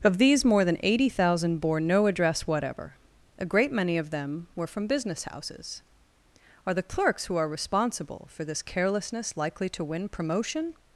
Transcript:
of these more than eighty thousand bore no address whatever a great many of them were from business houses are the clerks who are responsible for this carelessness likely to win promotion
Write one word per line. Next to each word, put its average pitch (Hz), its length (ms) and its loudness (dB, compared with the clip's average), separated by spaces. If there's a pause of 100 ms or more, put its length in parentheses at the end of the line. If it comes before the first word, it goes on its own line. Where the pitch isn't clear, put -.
of 190 140 6
these 269 260 6
more 208 220 6
than 175 160 2
eighty 233 280 2
thousand 175 480 2
bore 160 220 0
no 180 280 4
address 170 400 2
whatever 147 480 -4 (420)
a - 80 -4
great 214 260 2
many 180 280 0
of 151 100 -4
them 151 460 -6
were 170 100 -4
from 208 220 -6
business 233 380 -2
houses - 580 -12 (840)
are 185 80 0
the 180 80 0
clerks - 440 0
who 185 100 -4
are 160 120 2
responsible 160 840 -4
for - 120 -10
this 151 200 -6
carelessness 202 720 -2
likely 165 320 -2
to - 140 -6
win 165 260 -4
promotion 226 640 -2 (220)